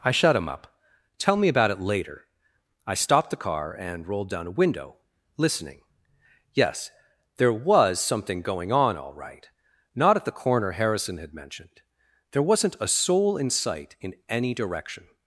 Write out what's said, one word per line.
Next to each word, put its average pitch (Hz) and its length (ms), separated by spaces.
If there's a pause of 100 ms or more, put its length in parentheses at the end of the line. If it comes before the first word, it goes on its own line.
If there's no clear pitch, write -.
I 127 60
shut 143 260
him 85 140
up. 65 180 (520)
"Tell 196 160
me 202 120
about 123 220
it 98 100
later!" 92 460 (640)
I 98 80
stopped - 340
the - 160
car 78 300
and 87 320
rolled 101 220
down 85 180
a 87 40
window, 101 440 (420)
listening. 82 440 (720)
Yes, - 360 (480)
there 123 160
was 113 460
something 98 420
going 90 300
on 123 260
all 69 160
right. - 340 (460)
Not 185 240
at - 80
the - 120
corner 117 340
Harrison 101 460
had 80 180
mentioned 76 460 (500)
there 139 100
wasn't 202 380
a - 80
soul 196 500
in 131 140
sight 78 500
in 92 140 (120)
any 120 260
direction. 90 540 (180)